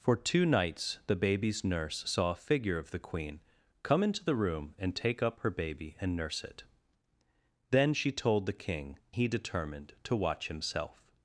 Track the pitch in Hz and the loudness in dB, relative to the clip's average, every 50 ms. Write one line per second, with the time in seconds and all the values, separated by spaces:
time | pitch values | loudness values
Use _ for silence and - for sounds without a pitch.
0 | _ - 120 113 - - - 175 180 165 139 101 90 85 80 - - - - - | _ 4 2 2 2 2 4 4 4 6 6 4 4 2 -2 -6 -8 -8 -8 -8
1 | _ - 104 90 101 98 98 98 107 110 104 - - 98 90 82 78 78 - - | _ -2 2 2 4 2 2 2 2 -2 -2 0 0 0 0 0 0 -4 -6 -8
2 | - - - - 90 87 87 - - - 151 139 113 98 87 82 80 - - 85 | -6 -2 0 2 2 0 0 -4 0 0 0 0 2 -2 -2 -2 -4 -6 -10 -10
3 | - - - 82 78 76 73 78 _ _ _ _ _ _ _ _ - - 143 175 | -8 -6 -6 -6 -6 -8 -10 -14 _ _ _ _ _ _ _ _ 0 2 2 4
4 | 208 214 202 - - 170 143 113 104 90 80 78 73 76 - - 95 92 90 - | 4 0 -2 -2 -2 0 0 2 2 0 0 -2 -6 -10 -8 -4 -2 -2 -2 0
5 | - 117 120 - 120 117 - - - 113 85 - 82 80 78 73 78 78 - - | -2 -2 0 0 -2 -2 -2 -2 -4 -2 -2 -2 -4 -4 -6 -8 -12 -14 -8 -4
6 | 98 92 87 85 80 78 - - - - - - - _ _ _ _ _ _ _ | -2 -2 -2 -2 -2 -4 -6 -8 -8 -10 -16 -18 -20 _ _ _ _ _ _ _
7 | _ _ _ _ _ _ _ _ _ _ _ _ _ _ 127 131 139 151 151 - | _ _ _ _ _ _ _ _ _ _ _ _ _ _ 4 4 6 4 2 0
8 | - 139 131 - - 120 107 104 95 101 98 - - - 87 76 69 71 71 - | 0 -2 -2 2 2 4 4 4 2 0 -6 -4 -4 -4 -4 -4 -6 -8 -12 -16
9 | _ _ - 120 120 117 117 113 - - - 90 80 76 73 73 73 - - _ | _ _ 0 0 0 2 0 -2 -4 -4 -4 -4 -4 -4 -6 -10 -12 -14 -20 _
10 | _ - 127 107 95 82 76 - - - 82 78 - - - 82 76 - - _ | _ -2 0 2 2 0 0 -2 -6 -8 -8 -6 -6 -6 -4 -6 -6 -6 -12 _
11 | _ _ _ _ | _ _ _ _